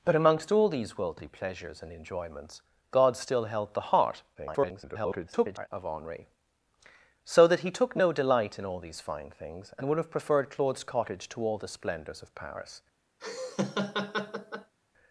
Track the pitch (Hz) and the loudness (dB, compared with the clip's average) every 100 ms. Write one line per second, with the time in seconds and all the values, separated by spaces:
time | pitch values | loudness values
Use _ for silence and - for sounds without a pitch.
0 | - 156 160 160 - 214 214 147 104 - | 2 6 6 4 2 4 4 2 -6 -4
1 | 87 78 78 - 95 82 85 78 82 82 | -6 -6 -16 -8 -8 -8 -12 -12 -14 -14
2 | 80 90 85 71 73 - _ _ _ 131 | -8 -8 -8 -12 -14 -20 _ _ _ 6
3 | 131 123 - 127 107 110 104 - - 185 | 6 4 -2 -2 0 -4 -4 -6 2 4
4 | 67 - _ - 73 - 139 - - - | 4 -2 _ -12 -6 0 0 -2 -12 -4
5 | 104 98 85 - 226 95 - 101 90 78 | -2 -4 -4 0 -2 -2 -10 -8 -6 -8
6 | 80 - - _ _ _ _ _ - - | -8 -12 -14 _ _ _ _ _ -20 -20
7 | _ _ - - 165 175 185 180 254 233 | _ _ 4 10 10 8 0 0 0 4
8 | 185 151 131 123 104 - 98 90 85 - | 2 4 4 4 4 -4 -8 -6 -10 -12
9 | - 76 73 - 76 85 101 - 135 156 | -8 -8 -10 -12 -12 -12 -14 -8 -2 -2
10 | 160 151 - 147 123 - 139 131 - 123 | -2 -6 2 2 2 -2 -2 -2 -4 -2
11 | 110 92 - - 113 104 98 - 101 85 | -2 -6 -10 -4 -4 -4 -8 -8 -6 -6
12 | 78 - - - 76 - - - _ _ | -8 -14 -16 -14 -12 -12 -14 -18 _ _
13 | _ _ 453 480 508 - 196 202 196 208 | _ _ -12 -10 -8 -4 -4 -2 -4 -4
14 | 202 214 208 214 - 208 - _ _ _ | -4 -6 -6 -12 -12 -16 -16 _ _ _
15 | _ | _